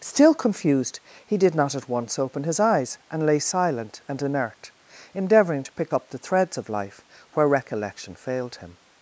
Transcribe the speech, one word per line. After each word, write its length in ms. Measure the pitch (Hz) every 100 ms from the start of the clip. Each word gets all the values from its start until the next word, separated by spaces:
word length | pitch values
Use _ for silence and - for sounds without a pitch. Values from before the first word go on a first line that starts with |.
Still 320 | - - 302
confused, 640 | 311 233 196 156 135 123 - - -
he 120 | - 208
did 160 | 185
not 220 | 156 143
at 120 | 135 127
once 300 | 120 120 -
open 260 | 131 143
his 160 | 156 165
eyes, 380 | 220 180 127 - _
and 160 | 160
lay 120 | 156 151
silent 600 | - 185 180 123 110 - -
and 140 | 135
inert, 500 | 139 139 117 - - _ _ - -
endeavouring 500 | 190 190 214 180 143
to 100 | 135
pick 200 | - 160
up 180 | 135 -
the 100 | 135
threads 380 | - 185 185 -
of 120 | 110
life 340 | 107 101 - _ - -
where 140 | - 151
recollection 680 | 139 - 110 101 - -
failed 420 | 87 - 127 123 -
him. 220 | 90 87 _ _